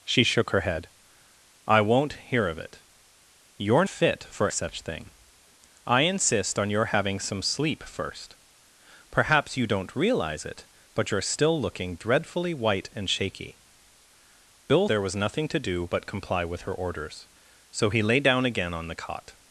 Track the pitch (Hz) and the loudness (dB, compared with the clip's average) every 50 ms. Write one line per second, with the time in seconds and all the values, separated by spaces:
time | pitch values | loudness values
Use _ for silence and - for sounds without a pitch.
0 | _ - - 135 117 - - 123 110 - - 98 - 95 85 80 - - _ _ | _ 2 2 4 4 4 4 2 2 2 0 0 0 0 -4 -4 -8 -12 _ _
1 | _ _ _ - - _ _ _ _ _ _ _ _ - 110 110 107 104 117 131 | _ _ _ -20 -20 _ _ _ _ _ _ _ _ 4 4 6 6 6 4 4
2 | 151 143 - - - - 135 120 104 85 80 78 - - - - - _ _ _ | 2 0 -6 -12 -8 -2 0 0 0 0 -2 -6 -10 -14 -16 -20 -20 _ _ _
3 | _ _ _ _ _ _ _ _ _ _ _ - 101 101 117 151 190 196 - - | _ _ _ _ _ _ _ _ _ _ _ -4 2 4 4 4 4 2 0 2
4 | 170 143 80 - - - - - 107 92 - - 87 80 - - - - 82 78 | 2 2 2 -2 -8 -16 -2 0 0 0 0 -2 -6 -6 -8 -8 -10 -10 -10 -10
5 | - - - _ - - _ _ _ _ _ _ - _ _ _ _ - 120 127 | -12 -16 -20 _ -20 -20 _ _ _ _ _ _ -20 _ _ _ _ 2 2 4
6 | 147 175 190 190 - - 123 104 92 - - - 101 104 104 107 110 104 - 104 | 4 2 0 0 0 2 2 2 0 0 -2 -2 0 0 2 0 2 2 2 2
7 | 98 101 98 95 - - 107 95 90 - - - 147 160 120 - - - - - | 2 2 -2 -4 -4 -6 -6 -4 -4 -4 -2 -2 -2 -2 -2 -6 -10 -14 -8 -8
8 | 80 - - - - - - _ _ _ _ _ _ _ _ _ - - - - | -8 -8 -8 -14 -18 -18 -20 _ _ _ _ _ _ _ _ _ -20 -20 -20 -20
9 | - _ - 131 117 - 156 147 - - - 131 120 107 113 98 92 - - 127 | -20 _ 0 0 2 4 4 2 2 0 -2 -2 0 0 0 -2 -2 -4 -2 0
10 | 170 226 254 - 85 78 76 73 - - - - - - _ - - _ _ - | 0 2 2 0 -2 -4 -6 -6 -8 -12 -12 -14 -18 -20 _ -20 -20 _ _ -2
11 | 104 - 110 98 - - - - 143 156 165 156 113 90 - - 92 90 87 - | 0 0 0 -2 -2 -2 0 2 2 2 2 2 -2 -4 -4 -4 -8 -8 -8 -6
12 | - 107 123 156 165 - - 180 175 180 165 139 110 110 101 95 - - - 110 | 0 2 2 2 2 -2 -6 -4 -4 -4 -4 0 2 2 2 2 -2 -6 -8 -6
13 | 98 87 - - 98 95 - - - - - _ _ - _ _ _ _ _ _ | -4 -2 -2 -2 -2 -4 -4 -8 -14 -16 -16 _ _ -20 _ _ _ _ _ _
14 | - _ _ _ - _ - - - _ _ _ _ - 135 170 202 208 110 104 | -20 _ _ _ -20 _ -20 -20 -20 _ _ _ _ 4 4 4 6 4 2 2
15 | 98 95 104 101 101 104 - 156 156 147 - 160 127 101 90 87 87 85 - 92 | 2 0 0 0 -2 0 0 -2 -4 -2 -2 -4 -2 -2 -2 -2 -2 -2 -2 -4
16 | - - - 101 - - 98 90 87 85 87 87 - 101 92 - 92 90 85 78 | -4 -4 -8 -8 -4 -2 -2 -2 -2 -4 -6 -8 -6 -8 -6 -4 -4 -6 -6 -6
17 | 76 78 - - - _ _ - _ - - - _ _ - - 120 107 98 117 | -10 -10 -12 -16 -20 _ _ -20 _ -20 -20 -20 _ _ -2 0 0 2 4 2
18 | 107 107 117 139 139 139 127 127 131 127 110 104 90 87 87 82 82 82 82 - | 4 4 4 4 4 4 4 4 2 0 0 -2 -2 -2 -4 -6 -6 -8 -8 -10
19 | - - 82 - - - - - - _ | -8 -8 -8 -10 -10 -14 -20 -20 -20 _